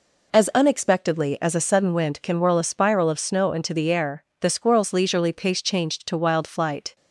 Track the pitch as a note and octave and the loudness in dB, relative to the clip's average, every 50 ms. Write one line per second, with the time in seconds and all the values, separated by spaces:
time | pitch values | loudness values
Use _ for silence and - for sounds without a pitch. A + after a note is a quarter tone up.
0 | _ _ _ _ _ _ - G#3+ G#3 - - B3 C#4 D4 C4 - - - F#3 F#3 | _ _ _ _ _ _ 4 4 4 4 2 4 4 4 2 2 0 0 0 2
1 | _ E3+ D#3+ E3 D3 C#3 C#3 - - E3+ E3 E3+ - - G#3 G3 G3+ F#3 E3+ E3+ | _ -2 -2 0 -2 -2 -2 -2 -2 -2 0 0 0 2 2 2 2 2 0 0
2 | E3 D3+ C#3+ - - - F3 E3+ F3+ F3+ F3 E3+ E3+ - - - G3 G#3 A3 F#3+ | -2 -2 -4 -6 -4 -4 -2 0 2 2 2 2 0 -2 -2 0 0 2 2 2
3 | E3+ D#3+ D#3 - - - G3 F#3 G3 F3 D#3 E3 D#3 - E3 D#3+ D3+ D#3+ F3 F3 | 2 0 0 -2 -4 -2 0 0 0 0 -2 -4 -6 -4 -4 -2 0 0 0 0
4 | D#3 C#3+ C#3 D3+ _ _ _ _ - F3+ - - - A#3 A#3+ A3+ G3 - - F#3 | -2 -4 -6 -10 _ _ _ _ -2 -2 -2 0 2 2 2 2 2 0 0 0
5 | F#3+ F#3 - F3+ E3+ E3+ E3 - - F#3+ F#3 - - - - F#3 E3 D#3 - - | 0 0 0 0 0 -2 -2 -2 -4 -2 -2 -2 -4 -2 -2 -2 -2 -4 -6 -8
6 | - - F#3 D#3+ E3+ E3 D#3+ D#3+ D#3 - - - E3 D#3 C#3+ - _ - - _ | -6 -6 -4 -2 0 0 0 0 -2 -4 -4 -4 -4 -2 -4 -6 _ -14 -16 _
7 | _ _ | _ _